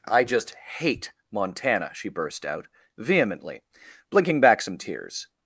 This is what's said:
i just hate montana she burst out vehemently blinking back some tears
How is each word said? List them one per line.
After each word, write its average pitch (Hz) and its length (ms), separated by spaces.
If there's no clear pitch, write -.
i 120 160
just 120 320
hate - 560
montana 98 640
she - 160
burst 78 340
out 76 240
vehemently 101 640
blinking 170 320
back 120 220
some 95 160
tears - 480